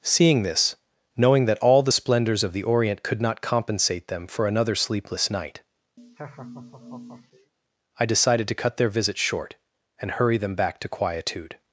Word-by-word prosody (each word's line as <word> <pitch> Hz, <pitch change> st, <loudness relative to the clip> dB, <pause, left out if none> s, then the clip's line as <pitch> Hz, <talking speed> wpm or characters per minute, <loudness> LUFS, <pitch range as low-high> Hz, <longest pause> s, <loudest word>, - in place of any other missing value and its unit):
Seeing 165 Hz, -8 st, +5 dB
this, 95 Hz, -, +2 dB, 0.4 s
knowing 130 Hz, +2 st, +4 dB
that 110 Hz, -2 st, 0 dB
all 130 Hz, +3 st, +6 dB
the 135 Hz, -, 0 dB
splendors 120 Hz, -5 st, +2 dB
of 95 Hz, -, -7 dB
the 100 Hz, +1 st, -5 dB
Orient 115 Hz, -3 st, 0 dB
could 110 Hz, -, -4 dB
not 115 Hz, -1 st, -2 dB
compensate 110 Hz, -7 st, -1 dB
them 85 Hz, 0 st, -9 dB
for 105 Hz, +3 st, -3 dB
another 110 Hz, +2 st, 0 dB
sleepless 100 Hz, 0 st, -1 dB
night, -, -, -8 dB, 2.4 s
I 120 Hz, -, +1 dB
decided 115 Hz, 0 st, +3 dB
to -, -, -3 dB
cut 120 Hz, 0 st, -3 dB
their 120 Hz, -2 st, +2 dB
visit 105 Hz, -1 st, -2 dB
short -, -, -3 dB, 0.5 s
and -, -, -6 dB
hurry 115 Hz, -2 st, +1 dB
them 100 Hz, -2 st, -5 dB
back -, -, -2 dB
to -, -, -9 dB
quietude. 85 Hz, -1 st, -6 dB
115 Hz, 160 wpm, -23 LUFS, 105-120 Hz, 2.4 s, all